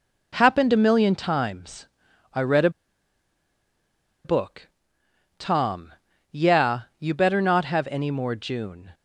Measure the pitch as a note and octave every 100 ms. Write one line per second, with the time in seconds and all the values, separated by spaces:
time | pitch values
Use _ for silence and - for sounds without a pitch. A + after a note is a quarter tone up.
0 | _ _ _ - B3 - C4 A3+ A3 A3+
1 | G#3 F#3+ - D#3 A#2 F#2 F2 - - _
2 | _ _ _ C3 C3 C#3+ E3+ - _ _
3 | _ _ _ _ _ _ _ _ _ _
4 | _ _ - D#3+ F#2+ - _ _ _ _
5 | _ _ _ _ - E3 A#2+ F#2 D#2+ _
6 | _ _ _ D3 E3 E3+ B2+ A#2+ - _
7 | D3+ D3+ F#3 G3 F#3+ F3+ C#3+ D#3+ C#3 C#3
8 | D3 C#3 B2+ A2+ - B2 G#2 F2 F#2 -